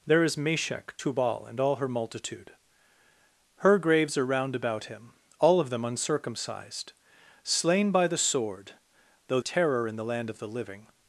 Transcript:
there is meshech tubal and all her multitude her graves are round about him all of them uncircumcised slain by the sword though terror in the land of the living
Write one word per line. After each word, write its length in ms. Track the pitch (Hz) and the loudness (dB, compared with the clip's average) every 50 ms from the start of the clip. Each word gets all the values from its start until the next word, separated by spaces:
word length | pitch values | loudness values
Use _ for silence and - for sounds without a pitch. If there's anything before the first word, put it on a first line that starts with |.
| _ | _
there 180 | - 156 170 165 | 4 4 4 4
is 140 | 156 - | 2 0
meshech 600 | 151 143 156 165 151 - - - - - - - | -2 -2 -2 -2 -2 -2 -4 -6 -8 -10 -14 -16
tubal 500 | - - 151 127 131 127 120 107 - 110 | -6 -4 -2 0 2 0 0 0 -2 -8
and 140 | 117 117 123 | -8 -4 0
all 160 | 135 143 139 | 0 0 0
her 120 | 117 139 127 | 0 -2 -2
multitude 640 | 123 120 113 113 - 107 - - 113 104 98 - - _ _ _ _ _ _ _ _ _ _ _ _ _ _ _ _ _ _ _ _ | -2 -4 -4 -4 -8 -10 -10 -10 -12 -12 -16 -20 -20 _ _ _ _ _ _ _ _ _ _ _ _ _ _ _ _ _ _ _ _
her 200 | _ - 190 202 202 | _ 6 6 6 6
graves 380 | 156 160 160 160 156 147 - | 4 4 4 4 4 2 0
are 80 | 147 131 | -2 0
round 300 | 127 135 131 131 135 127 | 0 0 -2 -2 -2 -4
about 300 | 123 123 120 110 110 - | -4 -2 -2 -2 -4 -6
him 280 | - 113 107 113 113 _ _ _ _ - _ | -12 -16 -16 -18 -20 _ _ _ _ -2 _
all 200 | 151 160 180 180 | 6 6 6 6
of 100 | 151 123 | 2 0
them 160 | 123 117 117 | -2 -4 -4
uncircumcised 1080 | 117 123 117 - - 151 143 - 131 113 - - - 107 98 101 107 - - - - _ _ _ _ _ - - - - _ _ | -4 -4 -4 -2 -2 -2 -2 -4 -6 -8 -8 -8 -8 -10 -12 -12 -12 -14 -14 -14 -14 _ _ _ _ _ -20 -20 -20 -20 _ _
slain 480 | - - - - 165 180 196 208 202 | -4 -2 0 2 4 4 4 2 4
by 160 | 185 185 180 | 4 4 2
the 100 | 165 170 | 2 2
sword 560 | 156 - - - 139 113 107 95 98 98 - - _ _ _ _ _ _ _ _ _ _ | 0 0 0 0 0 -2 -2 -6 -12 -16 -20 -20 _ _ _ _ _ _ _ _ _ _
though 140 | - 131 127 | -2 -2 -2
terror 480 | 120 - - 180 175 151 131 120 117 | -2 0 0 2 2 2 2 0 0
in 80 | 110 110 | -2 -4
the 80 | 110 110 | -6 -6
land 260 | 117 120 117 117 110 | -4 -4 -4 -4 -6
of 100 | 104 - | -8 -8
the 80 | 117 | -10
living 400 | 104 110 123 117 - 98 101 110 - _ _ _ | -8 -6 -8 -8 -8 -12 -16 -18 -20 _ _ _